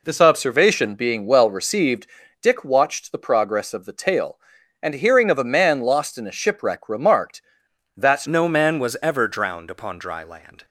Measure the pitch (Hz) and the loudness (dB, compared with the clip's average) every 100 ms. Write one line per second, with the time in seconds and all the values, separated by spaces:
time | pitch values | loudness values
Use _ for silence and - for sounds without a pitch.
0 | - 156 165 151 135 123 202 - 107 101 | -8 6 6 6 0 2 2 2 -4 -2
1 | 120 113 101 131 110 95 - 208 147 117 | -4 -4 2 4 4 2 -4 0 0 -2
2 | - - _ _ 226 247 143 131 151 - | -8 -20 _ _ -2 -2 0 2 2 -2
3 | - 123 - 117 104 104 - 101 101 - | -12 -12 0 0 0 -4 -4 -12 -12 -6
4 | - 170 78 - _ _ _ _ 160 139 | -2 -2 -4 -10 _ _ _ _ -8 -2
5 | 202 262 220 139 123 147 185 143 120 143 | 2 2 2 0 0 2 2 0 0 -2
6 | - - 104 - 214 202 107 87 - 107 | -2 -12 -12 -4 -4 -2 -6 -6 -8 -2
7 | 175 139 87 - _ _ _ _ _ - | 2 2 0 -16 _ _ _ _ _ 0
8 | 135 139 - 165 170 151 156 156 120 123 | 0 0 0 0 2 2 0 0 -4 -2
9 | 156 135 110 104 98 85 85 92 107 90 | -4 -2 -2 -2 -6 -6 -14 -12 -12 -10
10 | 90 82 80 82 - - _ | -10 -12 -12 -20 -20 -20 _